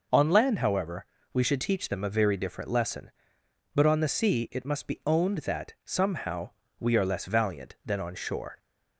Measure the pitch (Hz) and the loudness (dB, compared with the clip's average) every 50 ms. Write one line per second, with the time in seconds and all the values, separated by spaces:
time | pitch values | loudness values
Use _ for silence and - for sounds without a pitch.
0 | _ _ - 139 147 156 170 208 254 269 233 143 117 107 98 98 85 80 85 92 | _ _ 4 4 4 6 4 4 4 4 0 2 2 2 2 0 -2 -4 -8 -10
1 | - _ _ _ _ _ _ 123 123 - 147 131 - - 196 185 - - - 92 | -10 _ _ _ _ _ _ 0 2 2 0 -2 0 -2 -2 -2 -2 -6 -4 -4
2 | 101 98 101 110 107 104 101 92 95 90 - - 80 67 110 120 113 - - - | -2 -2 2 4 4 4 2 0 -2 -4 -4 -6 -6 -2 0 0 0 -2 -6 -10
3 | 50 - _ _ _ _ _ _ _ _ _ _ _ _ _ 143 147 156 156 156 | -12 -14 _ _ _ _ _ _ _ _ _ _ _ _ _ 2 4 4 4 2
4 | 156 143 - - 226 214 151 117 117 - - 135 - 135 147 - - - 131 - | 0 -2 0 0 2 2 2 2 0 -2 -6 -6 -4 -4 -6 -6 -4 -8 -8 -4
5 | _ 156 160 165 175 190 208 185 - - 85 76 76 - - _ _ - - - | _ 0 2 2 2 0 -2 -4 -4 -4 -4 -4 -6 -10 -14 _ _ -6 -2 0
6 | 185 208 185 - - 90 87 87 107 120 _ _ _ _ _ _ - 117 117 110 | 0 0 -2 -4 -4 -4 -4 -4 -6 -8 _ _ _ _ _ _ 0 2 2 2
7 | 95 95 95 85 - 92 104 113 110 98 85 69 67 - - _ _ - 104 98 | 2 2 0 -4 -4 0 0 0 0 0 -4 -8 -14 -16 -18 _ _ -4 -4 -4
8 | 87 87 90 - - - 101 67 55 - - _ _ _ _ _ _ _ _ | -4 -6 -8 -10 -6 -6 -6 -6 -6 -8 -14 _ _ _ _ _ _ _ _